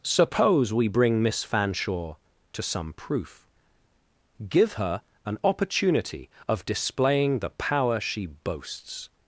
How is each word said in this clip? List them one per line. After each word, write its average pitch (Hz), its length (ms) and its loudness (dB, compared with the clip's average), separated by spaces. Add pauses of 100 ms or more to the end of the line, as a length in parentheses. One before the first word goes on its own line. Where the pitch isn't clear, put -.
"Suppose 151 680 2
we 117 140 2
bring 113 340 4
Miss 113 220 0
Fanshawe 92 720 -2 (380)
to - 100 -8
some 80 300 -6
proof. - 520 -6 (1040)
Give 208 260 4
her 92 280 -2 (220)
an 107 180 -4
opportunity - 880 0 (160)
of 110 180 0
displaying 139 760 0
the - 100 -4
power 123 480 0
she 101 280 -4
boasts." - 840 -10 (180)